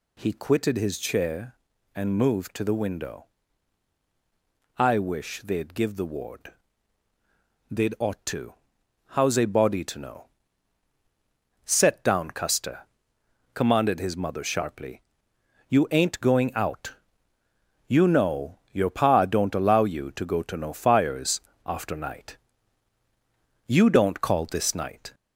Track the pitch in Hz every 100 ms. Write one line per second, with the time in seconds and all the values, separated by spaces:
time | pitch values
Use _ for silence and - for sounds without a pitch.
0 | _ _ 110 - - 147 - 117 104 85
1 | - 107 85 80 120 _ _ _ _ -
2 | 101 98 131 104 90 - 104 107 104 87
3 | 69 50 _ _ _ _ _ _ _ _
4 | _ _ _ _ _ _ _ - 123 113
5 | 92 82 - - 98 90 78 90 110 98
6 | 87 76 60 58 - _ _ _ _ _
7 | _ _ _ _ _ _ _ 107 110 -
8 | 110 95 - 80 58 _ _ _ _ _
9 | _ - 135 123 113 104 107 98 82 76
10 | 65 57 - _ _ _ _ _ _ _
11 | _ _ _ _ _ _ - - 175 -
12 | - 92 80 - 82 - - 64 - _
13 | _ _ _ _ _ - 120 113 107 85
14 | 92 85 85 73 71 - 76 - 67 64
15 | _ _ _ _ _ _ _ 131 151 156
16 | 175 - 127 127 127 113 95 - - -
17 | _ _ _ _ _ _ _ _ _ 135
18 | 185 156 95 71 71 - _ 95 92 -
19 | 139 127 92 107 101 95 98 110 107 78
20 | 69 - 87 85 - 85 78 78 123 117
21 | 78 65 65 - _ _ - 87 - 80
22 | 71 - - - _ _ _ _ _ _
23 | _ _ _ _ _ _ - 135 226 135
24 | 98 90 - 87 80 82 - 87 71 -
25 | - _ _